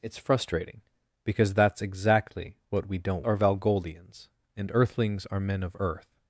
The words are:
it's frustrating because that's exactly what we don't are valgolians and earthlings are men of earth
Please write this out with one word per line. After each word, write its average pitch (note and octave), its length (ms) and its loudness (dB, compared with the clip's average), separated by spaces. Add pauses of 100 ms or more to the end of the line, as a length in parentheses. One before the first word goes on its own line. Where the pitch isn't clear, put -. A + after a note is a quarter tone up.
it's - 160 -12
frustrating - 640 -2 (420)
because G2+ 300 2
that's G#2 280 4
exactly G2 760 0 (120)
what G2 180 -2
we F#2+ 100 -4
don't F#2 300 -4
are G#2+ 120 0
valgolians G2 920 0 (280)
and G2+ 160 -6
earthlings A2+ 540 0
are G2 140 -4
men G2 220 -2
of F2+ 160 -8
earth F2+ 320 -4 (180)